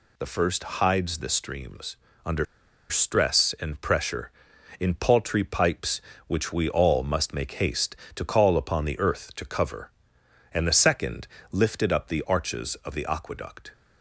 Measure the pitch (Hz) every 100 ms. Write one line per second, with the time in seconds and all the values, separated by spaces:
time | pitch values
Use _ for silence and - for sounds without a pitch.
0 | _ _ - - 85 - - - 95 95
1 | 87 80 65 - - 69 60 50 - -
2 | _ _ - 78 76 _ _ _ _ -
3 | - 101 71 - - - 80 73 - 80
4 | - 60 - _ _ _ - - 92 85
5 | - 120 - 107 92 - 87 78 - -
6 | - - - 82 - 85 80 85 87 67
7 | 67 78 - 73 69 - 95 - - -
8 | - - 87 113 104 82 - 82 76 -
9 | 92 - - - - - 90 50 - _
10 | _ _ _ _ _ 85 82 - 160 143
11 | 67 57 - - - 95 110 - 107 82
12 | - 80 - 92 - 58 58 - - 73
13 | 71 78 - - - - - _ _ _